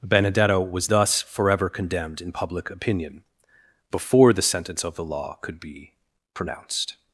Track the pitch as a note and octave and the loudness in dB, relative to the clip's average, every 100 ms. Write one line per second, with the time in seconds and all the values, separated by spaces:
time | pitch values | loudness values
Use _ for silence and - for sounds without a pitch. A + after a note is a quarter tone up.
0 | F#2 G2+ G2+ F#2+ G#2 F#2+ F#2 F2+ - G#2 | 2 2 4 2 2 2 -2 -4 0 2
1 | G2+ - - - G2 F#2+ F#2 - F2+ F2+ | 2 0 -4 0 2 2 0 -4 -4 -4
2 | D#2+ D#2 F2 - F2 F2 - F#2 - G2 | -6 -10 -10 -8 -6 -6 -10 -6 -2 -2
3 | D#2 C#2+ _ _ _ _ _ _ _ F#2 | -4 -12 _ _ _ _ _ _ _ -8
4 | - B2+ B2+ F#2+ - F2 E2 E2+ E2+ E2 | 4 8 8 8 0 -2 -6 -6 -8 -6
5 | E2 D2 C#2+ - - E2 D#2+ C#2+ - _ | -6 -6 -8 -10 -12 -12 -16 -18 -20 _
6 | _ _ _ - F2 - - - - - | _ _ _ -10 -8 -8 -10 -8 -8 -12
7 | _ | _